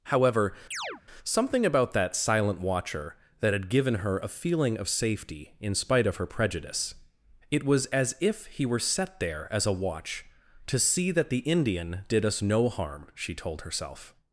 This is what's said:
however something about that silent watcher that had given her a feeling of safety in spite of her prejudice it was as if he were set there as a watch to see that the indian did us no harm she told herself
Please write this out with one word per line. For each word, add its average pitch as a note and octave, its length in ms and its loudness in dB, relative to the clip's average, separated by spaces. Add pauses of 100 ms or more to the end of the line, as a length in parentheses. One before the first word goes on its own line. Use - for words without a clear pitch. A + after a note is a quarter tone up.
however A#2 500 4 (680)
something B3 420 2
about C#3+ 280 4
that F#2 220 2
silent G#2 460 2
watcher F2 560 -2 (240)
that G#2+ 120 4
had F#2+ 160 -2
given C3 260 4
her F#2+ 220 0
a G2+ 120 -4
feeling D#3 480 0
of G2 120 -6
safety - 720 -4
in G2+ 160 -2
spite B2 320 2
of F#2+ 100 0
her F2+ 100 -4
prejudice - 680 -4 (560)
it D3 140 0
was C#3 220 2
as C3 340 0
if G#3 260 -2
he - 180 -4
were A#2+ 140 0
set - 400 -4
there D#2 320 -4
as G#2+ 160 0
a G#2 60 2
watch F2+ 520 -4 (420)
to C3 120 0
see F#3 320 2
that E3 180 2
the B2+ 100 0
indian F#2+ 720 0
did A2 160 4
us G#2 160 0
no G#2+ 280 4
harm D2 460 -6
she - 200 -8
told D#2+ 280 -8
herself - 520 -10 (180)